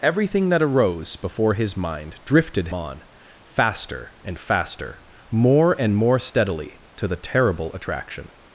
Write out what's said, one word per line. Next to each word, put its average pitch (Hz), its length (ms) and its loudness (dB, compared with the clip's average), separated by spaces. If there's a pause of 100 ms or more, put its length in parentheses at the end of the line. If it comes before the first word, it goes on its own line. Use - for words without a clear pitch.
Everything 190 480 0
that 165 140 4
arose 110 520 2
before 110 380 0
his 101 240 -2
mind 80 480 -6
drifted 127 480 2
on, 73 300 -10 (380)
faster - 840 -2
and 87 140 -8
faster, - 680 -4 (260)
more 135 500 4
and 107 160 2
more 117 220 4
steadily, 92 640 -2 (160)
to 110 100 -4
the 87 100 -2
terrible 87 560 0
attraction. - 600 -10 (240)